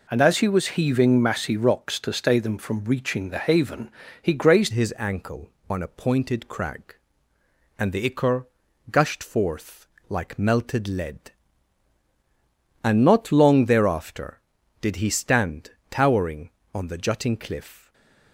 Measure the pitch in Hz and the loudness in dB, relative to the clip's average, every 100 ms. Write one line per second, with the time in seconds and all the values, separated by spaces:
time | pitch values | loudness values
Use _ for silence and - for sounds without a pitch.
0 | _ 120 147 170 214 196 - - 156 127 | _ 4 4 4 2 2 0 -2 0 4
1 | 127 123 117 107 - 107 120 101 - - | 4 4 2 -2 -4 0 2 0 -4 -8
2 | - - - 123 110 101 - 110 104 131 | -6 -4 0 0 0 -6 -6 -6 -2 -4
3 | - 110 95 87 - 165 143 - 220 - | -4 -6 -6 -4 0 2 0 -6 -12 -16
4 | - - - 123 156 185 208 117 110 - | -20 -6 -4 2 4 4 2 -2 -2 -2
5 | 104 95 - 69 76 _ _ 95 87 - | -6 -6 -10 -16 -16 _ _ -6 -6 -6
6 | 131 131 127 117 - - 82 64 - - | -2 0 -2 -6 -6 -8 -8 -8 -20 -20
7 | _ _ _ _ _ _ _ - 104 95 | _ _ _ _ _ _ _ -6 -4 -2
8 | 127 - 127 127 127 _ _ _ - 147 | -4 -2 -2 -2 -6 _ _ _ -2 0
9 | 156 - - 117 95 76 - - _ _ | 0 -4 -4 -2 -2 -4 -14 -20 _ _
10 | _ 95 85 - 104 117 120 123 101 95 | _ -8 -8 -2 0 0 0 -6 -4 -6
11 | 78 71 - _ _ _ _ _ _ _ | -6 -12 -20 _ _ _ _ _ _ _
12 | _ _ _ _ _ _ _ _ 113 107 | _ _ _ _ _ _ _ _ 0 4
13 | 135 226 - 147 147 139 117 117 104 80 | 4 4 2 4 6 4 4 2 2 -2
14 | - - - _ _ _ _ _ 107 90 | -8 -14 -14 _ _ _ _ _ -4 -2
15 | 104 - - 127 92 76 - _ _ - | -4 -4 0 0 0 -6 -18 _ _ 0
16 | 139 113 85 76 82 _ _ 101 90 85 | 2 2 -2 -6 -16 _ _ -10 -8 -6
17 | 101 107 123 113 - 73 - - _ _ | -4 -2 -4 -4 -6 -10 -12 -20 _ _
18 | _ _ _ | _ _ _